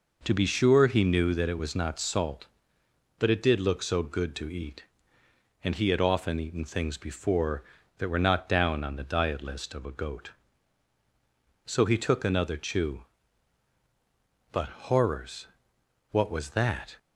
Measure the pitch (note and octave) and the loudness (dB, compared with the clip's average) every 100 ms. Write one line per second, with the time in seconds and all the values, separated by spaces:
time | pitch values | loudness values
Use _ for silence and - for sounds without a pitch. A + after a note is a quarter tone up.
0 | _ _ - G2 G2 - B2+ C3+ C3+ A#2+ | _ _ -2 2 2 4 6 6 6 4
1 | F#2 F2 F2 F2 E2+ E2+ D#2 - E2 - | 4 4 2 0 -2 -2 -4 -2 -4 -4
2 | - G2+ D#2+ C#2 - _ _ _ _ _ | -4 -2 -2 -6 -18 _ _ _ _ _
3 | _ _ A2 A2 C3 A2+ F#2+ F2+ - F2+ | _ _ 0 2 4 4 2 0 -2 -2
4 | D#2 F#2 E2+ D2 D#2 F2 D#2 - - _ | -2 -4 -4 -6 -8 -8 -10 -12 -20 _
5 | _ _ _ _ _ _ F#2+ F2+ G#2 F2+ | _ _ _ _ _ _ -4 0 2 4
6 | F#2 F#2 - E2 D#2+ E2+ D#2 F2+ D#2+ D2 | 4 2 0 -4 -4 -6 -6 -4 -4 -6
7 | D#2+ - - F2 D#2+ D2 - - _ _ | -10 -6 0 0 0 -4 -10 -20 _ _
8 | F#2+ E2+ F#2+ F#2 - F2+ E2+ D2+ C#2+ C#2 | -4 2 2 2 2 2 2 0 -4 -8
9 | C#2 E2+ E2 C#2+ C#2 C#2 - C#2+ C2+ C2+ | -4 0 0 -2 -8 -12 -12 -12 -12 -8
10 | D2+ C2+ - _ _ _ _ _ _ _ | -8 -8 -14 _ _ _ _ _ _ _
11 | _ _ _ _ _ _ - - G#2 A2+ | _ _ _ _ _ _ -6 0 2 2
12 | - B2+ G2+ F#2 E2 D2+ - G2 D#2+ C2 | 2 0 2 0 0 -4 -4 -2 -2 -6
13 | - _ _ _ _ _ _ _ _ _ | -16 _ _ _ _ _ _ _ _ _
14 | _ _ _ _ _ - D#2 - - C3 | _ _ _ _ _ -4 -4 -10 2 2
15 | A2+ C2+ B1+ - - _ _ _ _ _ | 4 -2 -10 -16 -18 _ _ _ _ _
16 | _ G#2 G#2 D#2+ C#2+ G#2+ A#2+ E2 - - | _ 2 2 -2 -4 -2 0 -2 -10 -20
17 | _ | _